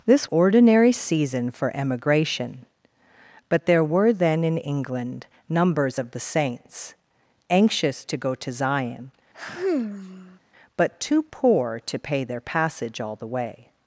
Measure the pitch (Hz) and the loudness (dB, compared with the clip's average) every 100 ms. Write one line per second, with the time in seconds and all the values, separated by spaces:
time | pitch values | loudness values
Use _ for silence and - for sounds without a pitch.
0 | - 277 - 160 185 226 233 220 233 240 | 4 4 4 2 4 6 8 8 4 2
1 | - 160 143 127 123 - 131 - 139 123 | -2 0 0 -2 -4 -2 -4 -2 -4 -2
2 | 147 151 156 - 120 127 - _ _ _ | 0 2 0 -4 -8 -10 -20 _ _ _
3 | _ _ - - _ 170 - 165 156 175 | _ _ -20 -20 _ -2 4 2 4 2
4 | 220 202 170 160 165 160 143 143 127 127 | 2 2 2 2 0 -2 -2 -4 -4 -6
5 | 120 127 - _ _ 165 180 151 139 131 | -6 -10 -16 _ _ 2 2 2 0 -2
6 | 120 123 - 160 139 120 _ - - - | -6 -8 -4 -2 -2 -6 _ -18 -18 -20
7 | _ _ _ _ _ 180 214 - 151 131 | _ _ _ _ _ 2 4 2 -2 -4
8 | - 143 135 131 - 123 135 139 123 123 | -8 -6 -4 -6 -8 -4 -2 0 -4 -8
9 | 135 _ _ - - 349 381 311 220 202 | -16 _ _ -18 -14 -6 -2 -2 -4 -10
10 | 190 185 185 185 _ _ _ - 170 _ | -14 -20 -20 -20 _ _ _ -2 -2 _
11 | - 302 302 - 254 180 123 117 - 127 | -2 -2 -2 0 2 2 0 -6 -8 -10
12 | - 143 123 120 - 165 160 - 117 113 | -4 -4 -4 -8 -4 -2 -2 -4 -10 -8
13 | 110 107 113 123 117 101 _ _ | -10 -8 -8 -6 -6 -10 _ _